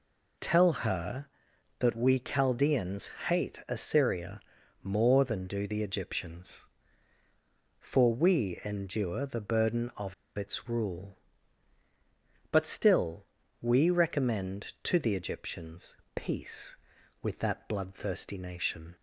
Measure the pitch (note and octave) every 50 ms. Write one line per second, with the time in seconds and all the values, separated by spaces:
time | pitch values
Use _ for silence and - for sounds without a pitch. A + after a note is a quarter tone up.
0 | _ _ _ _ _ _ _ _ - - - E3+ F3+ F3+ C#3+ - - A2 G2 F2
1 | E2+ F2+ A2+ C3+ C#3+ _ _ _ _ _ _ _ _ _ _ _ - A#2+ - A#2
2 | A#2+ C3 C3 C3 - - - C#3 C3+ C3 B2 A#2+ C#3 D#3 D3+ A#2 F#2 F2+ G2 G2
3 | - - - - - - E3+ F#3 C3 - - - - - B2 G#2+ - - - D3+
4 | C3+ A#2+ G2 F2 F2 F#2 G2 G#2 - _ _ _ _ _ _ _ - G2 G2 G#2+
5 | A2+ B2 C3 C3+ C3+ - A2 F#2 F#2 F#2 G2+ G2+ G2+ G2 G#2+ G#2+ G#2+ G2 G2 G#2
6 | F2+ _ - - - E2 E2 F2 F2+ - - - - _ _ _ _ _ _ _
7 | _ _ _ _ _ _ _ _ _ _ _ _ _ _ _ _ - - - C#3
8 | B2 A#2+ A#2 A#2+ D#3 F#3+ F#3+ D3 G#2+ F#2+ F2 - - G#2 G#2 G2+ G2 F#2+ - G#2+
9 | G2+ F2 F2 A2+ C#3 C3+ - A#2 G#2 - A2+ A2+ A2+ A2 A2 A#2+ A#2+ A#2+ - -
10 | G#2 F#2+ F#2 _ _ _ _ G#2 G2+ - - - - A#2 A#2+ A#2 A2 G2 F2 E2+
11 | F#2+ G2 G2+ _ _ _ _ _ _ _ _ _ _ _ _ _ _ _ _ _
12 | _ _ _ _ _ _ _ _ _ _ - D#3 - - - - - G#3+ F#3+ C3
13 | F#2 E2 E2 G2+ - _ _ _ _ _ _ _ - A#2+ A#2+ C3 D#3 F3 F3 F3
14 | E3+ D#3+ - C#3+ C3 B2 A2+ G2+ F#2+ F#2+ F#2+ G2+ - - - _ _ - - E3+
15 | C3+ A#2 G2+ F#2 - - F2 - - - - F#2 E2 D#2+ E2 E2+ - - - _
16 | _ _ _ - - - C#3+ E2 - - - - - - - _ _ _ _ _
17 | _ _ _ _ - G#2+ G2 _ - G#2+ G2 - _ _ G#2+ G2+ F#2+ F#2+ - -
18 | - G2+ F#2 - - - G2+ F#2 F#2 F2+ F2+ F2 - - - E2+ D#2+ E2 F2 _